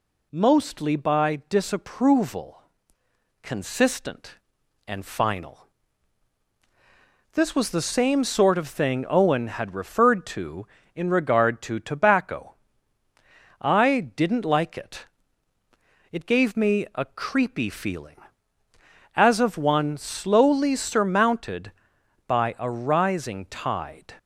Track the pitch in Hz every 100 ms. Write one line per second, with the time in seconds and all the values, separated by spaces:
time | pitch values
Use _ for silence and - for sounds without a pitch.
0 | _ _ _ 151 226 302 - - 151 151
1 | 151 151 151 151 _ 202 - 202 - -
2 | 269 277 160 92 67 - _ _ _ _
3 | _ _ _ _ - 110 - - 254 -
4 | - - - - _ _ _ _ - 98
5 | 95 - 110 98 76 - _ _ _ _
6 | _ _ _ _ _ _ _ _ _ _
7 | _ _ _ - 320 285 220 170 - -
8 | 254 277 254 - 190 180 151 - 139 127
9 | - 165 190 127 117 - 104 131 95 -
10 | 240 214 - - 82 82 107 _ _ -
11 | 175 180 135 117 117 117 - 113 - 147
12 | 208 196 - 71 - _ _ _ _ _
13 | _ _ _ _ _ _ 139 185 254 269
14 | 143 - 170 240 160 151 165 - - -
15 | - _ _ _ _ _ _ _ _ _
16 | _ 170 - 247 254 220 208 202 - -
17 | 135 - - 269 247 - 110 - 107 85
18 | 73 - - _ _ _ _ _ _ _
19 | _ - 220 214 240 170 147 151 151 147
20 | - - 190 208 277 277 285 262 - 226
21 | 196 185 233 226 - 90 98 _ _ _
22 | _ _ - 120 117 - 123 120 123 156
23 | 190 185 131 95 92 - 139 101 73 73
24 | - -